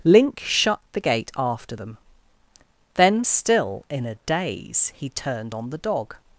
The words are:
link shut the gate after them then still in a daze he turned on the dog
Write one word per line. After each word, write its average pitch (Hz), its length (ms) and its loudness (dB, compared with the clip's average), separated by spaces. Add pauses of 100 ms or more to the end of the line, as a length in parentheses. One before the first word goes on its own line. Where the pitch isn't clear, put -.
link 220 400 6
shut - 360 0 (140)
the 202 60 -4
gate 120 380 -2
after 123 380 -4
them 107 240 -12 (960)
then 208 300 6
still 151 640 0
in 131 160 -4
a 110 120 -8 (100)
daze - 680 -4
he 139 140 -8
turned 113 460 -8
on 117 180 -8
the 156 80 -10
dog 156 380 -6 (220)